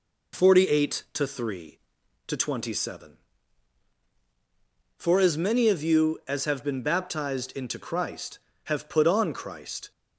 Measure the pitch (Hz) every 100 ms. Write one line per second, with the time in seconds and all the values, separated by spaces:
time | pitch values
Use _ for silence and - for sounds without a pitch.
0 | _ _ _ - 185 190 185 147 143 -
1 | - - 139 - 117 92 80 _ _ _
2 | _ _ - 143 - 127 120 107 - 90
3 | 76 73 _ _ _ _ _ _ _ _
4 | _ _ _ _ _ _ _ _ _ _
5 | 170 185 185 151 185 247 226 175 160 160
6 | 156 160 - 139 151 139 139 135 123 175
7 | 180 160 143 135 120 135 127 113 - 175
8 | 139 - - - _ _ - 151 - 160
9 | 156 202 190 - 98 80 - - - _
10 | _